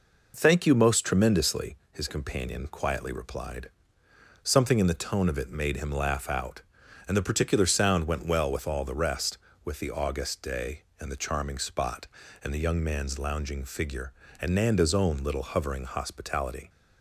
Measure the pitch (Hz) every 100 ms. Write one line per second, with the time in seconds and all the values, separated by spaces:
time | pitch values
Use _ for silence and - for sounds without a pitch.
0 | _ _ _ - 156 175 160 123 113 110
1 | - 92 110 92 - - - - _ -
2 | 76 73 67 69 62 58 65 - 71 67
3 | 65 62 - 64 62 60 60 _ _ _
4 | _ _ - - - 135 123 120 92 82
5 | - 101 90 73 - 71 73 69 76 71
6 | 71 69 - 67 64 - _ _ - -
7 | - 98 92 113 - 123 92 - 101 90
8 | 80 80 82 80 71 67 - 73 71 69
9 | 80 67 - - _ _ - 71 69 76
10 | 71 65 - - - 64 64 71 _ _
11 | 69 69 - 76 69 67 - - 64 60
12 | - - - - - 73 82 85 80 73
13 | 69 69 71 73 71 69 65 - 76 67
14 | 62 _ - - - 92 113 101 80 98
15 | 92 71 71 69 - 90 71 65 64 67
16 | - - - 76 65 64 - _ _ _